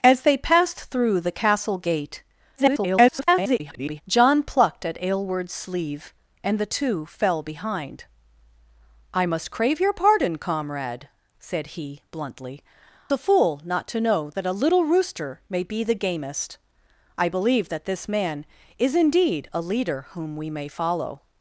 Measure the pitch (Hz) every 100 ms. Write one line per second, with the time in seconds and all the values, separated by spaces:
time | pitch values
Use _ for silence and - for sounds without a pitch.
0 | 254 262 302 277 - 339 349 - - 254
1 | 233 190 175 - 214 208 - 185 175 160
2 | 147 - _ _ _ - 262 277 185 190
3 | 247 - 277 359 220 262 147 - 143 151
4 | - 240 247 294 - - 185 - 170 165
5 | 185 196 196 185 180 - - 180 156 147
6 | - _ _ _ 196 208 208 - 277 180
7 | 156 - 196 165 156 156 214 190 139 -
8 | - _ _ _ _ _ _ _ _ _
9 | _ 185 180 165 - - 233 302 392 403
10 | 392 427 226 160 - 156 147 143 131 123
11 | - _ _ _ - 170 143 - 143 143
12 | _ 160 143 - 127 139 _ _ - _
13 | _ 277 - 392 190 147 165 180 - 226
14 | 226 190 151 190 185 196 294 359 311 359
15 | 359 - 143 131 _ 180 180 214 220 220
16 | 190 170 139 143 - - _ _ _ _
17 | _ - 175 185 208 254 175 156 - 190
18 | - 208 180 147 - _ _ _ 262 311
19 | 320 311 349 160 - 170 170 226 196 135
20 | - 175 160 151 156 151 147 - 170 175
21 | 117 135 _ _